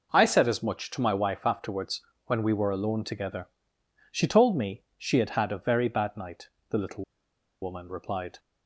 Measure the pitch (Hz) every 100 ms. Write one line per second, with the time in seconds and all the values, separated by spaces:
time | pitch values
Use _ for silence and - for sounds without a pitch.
0 | _ 165 220 - 120 107 107 95 - -
1 | 113 98 101 95 120 107 - 98 92 -
2 | _ _ - 117 110 104 101 95 107 110
3 | 104 95 95 90 90 _ _ _ _ _
4 | _ - 160 208 247 170 101 101 _ _
5 | - 139 107 - 104 101 - 120 123 117
6 | 104 - 90 85 - _ _ 110 95 -
7 | 95 _ _ _ _ _ 92 90 87 90
8 | - 95 90 - _ _